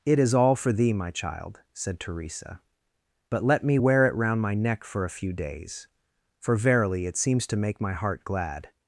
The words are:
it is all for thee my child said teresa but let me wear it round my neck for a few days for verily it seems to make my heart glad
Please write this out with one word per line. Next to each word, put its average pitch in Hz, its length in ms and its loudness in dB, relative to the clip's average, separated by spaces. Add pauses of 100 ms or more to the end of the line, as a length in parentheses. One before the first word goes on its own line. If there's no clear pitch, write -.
it 147 120 4
is 127 160 4
all 127 220 6
for 123 180 0
thee 113 200 2
my 90 180 -2
child 82 500 -10 (120)
said - 260 -6
teresa 85 600 -10 (680)
but 113 140 -2
let 143 200 4
me 143 140 4
wear 131 320 6
it - 80 0
round 113 260 0
my 101 140 0
neck 110 300 -2
for 98 200 -4
a 85 60 -6
few 95 220 -6
days 80 560 -10 (500)
for 120 180 0
verily 104 500 2
it 90 100 -6
seems 127 320 0
to 110 80 -2
make 104 240 -2
my 98 120 -4
heart 92 320 -4
glad 85 440 -6 (180)